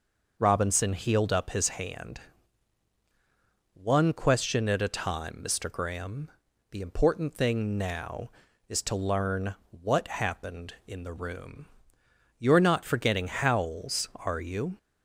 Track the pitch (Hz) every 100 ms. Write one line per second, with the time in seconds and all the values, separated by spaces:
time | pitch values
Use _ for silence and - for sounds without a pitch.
0 | _ _ _ _ 107 101 101 - 104 95
1 | - 107 107 95 - 104 - - 92 -
2 | - - - _ _ _ _ _ _ _
3 | _ _ _ _ _ _ _ - 95 139
4 | 165 - 143 127 - 123 107 101 101 -
5 | 95 80 82 - - - - - 87 87
6 | 92 120 156 _ _ _ _ 101 87 -
7 | 151 165 156 - 123 113 107 101 92 85
8 | - - 120 - _ _ _ - - 101
9 | 95 98 95 95 98 98 _ 90 90 143
10 | - - 98 85 95 87 85 - - 95
11 | 87 90 87 90 90 - 151 - _ _
12 | _ _ _ _ 117 165 180 165 - 127
13 | 117 98 90 - 135 117 82 82 135 -
14 | - - - 85 87 95 156 190 _ _